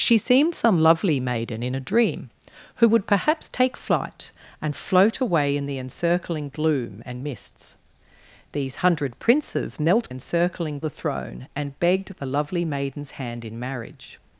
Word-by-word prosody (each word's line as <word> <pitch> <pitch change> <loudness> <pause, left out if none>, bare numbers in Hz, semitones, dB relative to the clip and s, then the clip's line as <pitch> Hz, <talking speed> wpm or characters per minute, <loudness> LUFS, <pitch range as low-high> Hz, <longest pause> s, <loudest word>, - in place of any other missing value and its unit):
She 235 - +6
seemed 270 - +4
some 205 -8 +4
lovely 165 -1 +4
maiden 115 -2 -3
in 125 +2 -2
a - - -2
dream, 225 - +1 0.5
who 230 -1 +6
would 225 -2 +3
perhaps 300 - +2
take 255 0 +1
flight - - -3 0.3
and 150 -1 -3
float 190 - +3
away 160 - +2
in 140 -1 -2
the 140 -1 -4
encircling 160 +3 -2
gloom 135 -8 -1
and 125 0 -8
mists. 140 -3 -9 0.8
These 135 -2 -3
hundred 155 -8 +1
princes 270 +6 +1
knelt 180 +10 +2
encircling 160 +3 -2
the 155 - -2
throne 65 - -5
and 140 -1 -5
begged 190 +3 +2
the 140 - -6
lovely 150 +6 -1
maiden's 140 -1 -4
hand 120 -3 -7
in 110 +1 -9
marriage. 125 -1 -8
150 Hz, 155 wpm, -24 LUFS, 130-180 Hz, 0.8 s, She